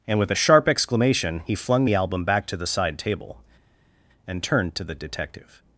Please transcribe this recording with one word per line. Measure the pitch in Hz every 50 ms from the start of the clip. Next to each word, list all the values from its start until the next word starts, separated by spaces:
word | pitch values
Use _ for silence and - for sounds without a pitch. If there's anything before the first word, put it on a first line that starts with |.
| _
And | - 107 107
with | 101 90
a | 98
sharp | - - - 156 - -
exclamation, | 170 143 - - - 123 110 120 131 127 - - 85 82 82 82
he | - 107
flung | - - - 123 127 135
the | 113 104
album | 95 95 90 92 90 87
back | 95 101 104 98
to | - -
the | 85 87
side | - - 98 92 82 73 73
table, | - 107 101 76 - - - - - _ _ _ _ _ _ _ _ _ _ _ _ _ _ _ _
and | - 92 90
turned | - - 151 123 92 82 -
to | - 92
the | 80 78
detective. | - - 76 - - 76 - - - - _ - - _ _ _